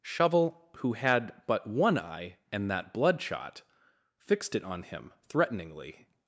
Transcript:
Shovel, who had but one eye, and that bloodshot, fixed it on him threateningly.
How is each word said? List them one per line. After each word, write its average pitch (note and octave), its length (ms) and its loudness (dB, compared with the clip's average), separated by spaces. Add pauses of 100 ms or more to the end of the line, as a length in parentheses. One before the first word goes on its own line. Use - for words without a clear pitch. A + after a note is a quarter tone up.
Shovel, E3+ 760 2
who B2 160 0
had A#2+ 520 0
but A2 220 0
one D3 300 4
eye, E2+ 400 -8 (140)
and G2+ 200 -2
that F#2 220 -4
bloodshot, B2 680 -2 (560)
fixed - 380 -4
it G#2+ 80 -2
on F2+ 200 -8
him C2 300 -12 (140)
threateningly. E2 800 -4 (180)